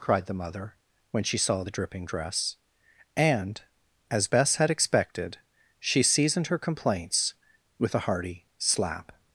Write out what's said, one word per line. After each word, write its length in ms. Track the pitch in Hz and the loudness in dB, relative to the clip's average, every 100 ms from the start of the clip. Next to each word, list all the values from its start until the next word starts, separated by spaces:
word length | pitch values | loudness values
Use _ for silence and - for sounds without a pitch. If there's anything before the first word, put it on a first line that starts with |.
cried 240 | - 101 | 4 2
the 80 | 92 | 2
mother 420 | 95 87 95 107 _ _ _ _ | -6 -6 -8 -10 _ _ _ _
when 120 | 113 | -2
she 140 | 98 - | 0 0
saw 260 | - 95 | 0 0
the 100 | 92 | -2
dripping 340 | 98 95 95 87 | -6 -6 -6 -6
dress; 500 | 87 80 - - - _ _ _ _ _ - | -6 -4 -4 -6 -8 _ _ _ _ _ 2
and, 420 | 156 120 95 104 - _ _ _ _ | 2 2 -2 -8 -16 _ _ _ _
as 180 | 110 | 0
Bess 320 | - 120 139 - | 4 4 4 2
had 140 | 156 | 2
expected, 680 | 160 - 113 - - 87 - _ _ _ _ | 2 2 2 2 -6 -8 -10 _ _ _ _
she 220 | - 139 | 0 2
seasoned 460 | 123 - 151 175 165 | 4 4 2 0 -2
her 100 | 170 | -2
complaints 760 | - 156 127 95 85 - - - _ _ _ _ | -2 -2 0 -2 -2 -2 -2 -6 _ _ _ _
with 160 | 117 117 | -2 0
a 40 | |
hearty 460 | - 90 90 87 _ _ | -2 -2 -4 -10 _ _
slap. 560 | - - 90 82 - - _ | -2 0 -2 -4 -12 -20 _